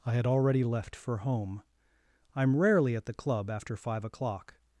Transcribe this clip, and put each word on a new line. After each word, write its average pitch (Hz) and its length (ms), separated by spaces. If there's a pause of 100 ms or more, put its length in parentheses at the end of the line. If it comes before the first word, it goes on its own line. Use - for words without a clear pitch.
"I 113 100
had 120 120
already 131 380
left 117 320
for 120 220
home. 104 440 (720)
I'm 135 200
rarely 160 400
at 110 100
the 117 80
club 107 380
after 107 260
five 110 260
o'clock. 110 520 (240)